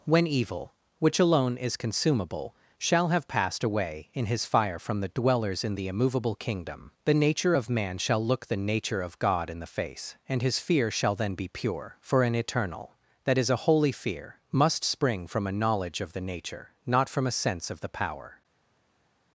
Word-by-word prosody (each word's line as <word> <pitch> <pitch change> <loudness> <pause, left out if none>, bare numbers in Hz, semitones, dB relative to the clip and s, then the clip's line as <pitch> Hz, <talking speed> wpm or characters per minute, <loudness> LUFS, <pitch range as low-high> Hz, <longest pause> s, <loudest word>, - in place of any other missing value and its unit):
When 165 +2 +6
evil, 125 - -2 0.2
which 160 +1 +3
alone 150 -9 +5
is 125 -2 -3
consumable, 115 - -1 0.2
shall 170 0 +3
have 170 -5 +1
passed - - -1
away 95 -9 -2
in 130 -4 -1
his 115 +1 -1
fire 95 -6 +2
from 105 +4 -4
the 95 -1 -3
dwellers 120 -7 +1
in 110 -3 -2
the 95 -1 -5
immovable 120 +3 0
kingdom, 85 - -7 0.2
the 150 - +6
nature 150 +4 +4
of 135 -9 +2
man 100 -7 -1
shall 110 +4 +1
look 125 +1 0
the - - -2
nature 105 0 -1
of 90 -2 -9
God - - +1
in 85 0 -9
the 80 - -9
face, - - -7
and 130 -2 -2
his 130 -2 +2
fear 140 -11 +2
shall 100 -1 +1
then 105 -3 -2
be 95 0 -7
pure; - - -5
for 130 -1 +3
an 120 -1 +1
eternal, 115 -6 -3 0.3
that 130 0 +4
is 130 0 +3
a 125 +2 0
holy 155 -3 +6
fear, - - -7
must 145 +3 +4
spring 115 - 0
from 105 +1 -2
a 95 - -2
knowledge 100 -5 0
of 90 -5 -7
the 95 - -5
nature, 90 -3 -8 0.2
not 125 +2 +3
from 135 -2 -1
a 125 - 0
sense 85 -4 -1
of - - -9
the - - -7
power. - - -6
115 Hz, 195 wpm, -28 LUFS, 95-130 Hz, 0.3 s, When